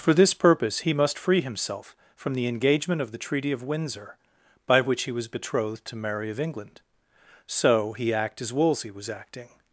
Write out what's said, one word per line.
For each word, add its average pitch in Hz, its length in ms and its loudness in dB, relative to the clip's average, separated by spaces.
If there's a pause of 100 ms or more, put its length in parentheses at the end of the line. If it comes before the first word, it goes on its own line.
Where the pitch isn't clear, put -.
For 165 140 4
this 190 180 6
purpose 160 460 4
he 160 140 -2
must 143 260 0
free 180 240 2
himself 107 520 -8 (220)
from - 180 -6
the 127 140 -2
engagement 143 540 2
of 113 100 -6
the 113 60 -12
treaty 143 340 -4
of 123 120 -6
Windsor, 139 520 -6 (500)
by 131 140 6
which 123 240 0
he 135 80 -6
was 117 160 -6
betrothed 113 600 -4
to 120 100 -12
Mary 107 340 -4
of 107 80 -6
England. 127 400 -8 (680)
So 113 460 2
he 113 220 -2
act 110 280 -4
as 117 120 -8
Wolsey 143 380 0
was 101 180 -12
acting. 110 400 -14 (240)